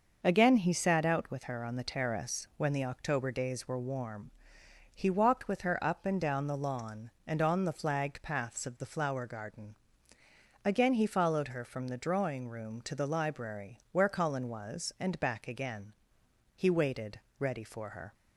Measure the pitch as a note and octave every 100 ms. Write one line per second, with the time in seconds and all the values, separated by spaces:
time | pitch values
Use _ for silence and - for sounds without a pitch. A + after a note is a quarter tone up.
0 | _ _ F#3 F3+ A#3+ B3 F3 E3 F3+ E3
1 | D#3+ E3 - C3+ - A#2+ A#2 B2 B2 C#3
2 | B2 G#2+ B2+ - - - D3+ C#3 C3 B2+
3 | - C#3+ C3 B2+ B2+ B2+ - B2+ B2 C3+
4 | A#2 G#2 A2+ - - - - - - -
5 | F#3+ F#3 A3+ B3+ - G3 F3+ F3 D3+ F3
6 | G3 F#3+ D#3+ C#3 C#3+ C#3+ C#3 C3 A2 G#2+
7 | A#2 _ - D#3 D#3+ F3+ F#3 D3 D#3+ C#3+
8 | C#3 - - C#3+ A#2+ - C3+ B2 C3 -
9 | D3 C3 A#2+ A2+ G#2+ - G#2+ A2 _ _
10 | _ - - - _ _ G3+ G3 B3 A#3+
11 | G#3+ G3 E3+ D#3 C#3+ B2 A#2+ C3 B2+ B2
12 | D#3+ F#3+ F#3 C3+ B2 A#2 A2 A2+ - C#3+
13 | C#3+ D#3+ D#3 C#3+ A2+ G#2 G2+ A#2 _ F3
14 | G3 F#3+ E3 C3+ B2 A2+ G#2 D#3 - -
15 | F#3 E3 C#3 A2+ - A#2+ C3 G#2+ G2+ -
16 | _ _ _ _ _ _ F#3 E3 C#3+ A#2+
17 | G#2+ - _ _ C3+ A#2 A2 A2+ G#2 F2+
18 | F2 _ _